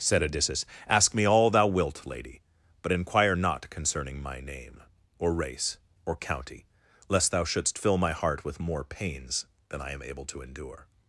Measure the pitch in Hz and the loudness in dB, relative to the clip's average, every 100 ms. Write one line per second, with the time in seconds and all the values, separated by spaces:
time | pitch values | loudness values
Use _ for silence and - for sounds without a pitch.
0 | - 95 76 73 - 67 - - - 104 | 4 2 2 0 0 -2 -6 -12 0 4
1 | - 113 104 110 113 107 104 92 73 - | 4 4 6 6 8 6 4 4 0 -4
2 | 69 62 - - _ _ _ _ 85 90 | -12 -12 -12 -18 _ _ _ _ 0 0
3 | 90 107 104 90 90 73 - - 73 76 | 2 4 4 4 2 0 -6 -4 -4 -2
4 | 69 69 69 64 67 67 62 - - _ | -6 -8 -10 -10 -12 -14 -16 -20 -20 _
5 | _ _ 85 85 69 62 - - _ _ | _ _ 0 0 -2 -4 -6 -6 _ _
6 | - 80 - 69 - - _ _ _ _ | -6 -6 -4 -6 -6 -16 _ _ _ _
7 | - 95 - 90 82 87 78 - 107 95 | 0 2 2 0 0 0 -2 0 2 2
8 | 87 82 82 71 73 71 85 78 65 - | 2 0 -2 -2 -6 -6 -4 -4 -6 -8
9 | 95 69 64 - - _ _ 73 67 69 | -6 -8 -6 -6 -6 _ _ -10 -8 -10
10 | 62 67 67 71 65 65 67 - - _ | -10 -10 -10 -12 -14 -12 -12 -14 -20 _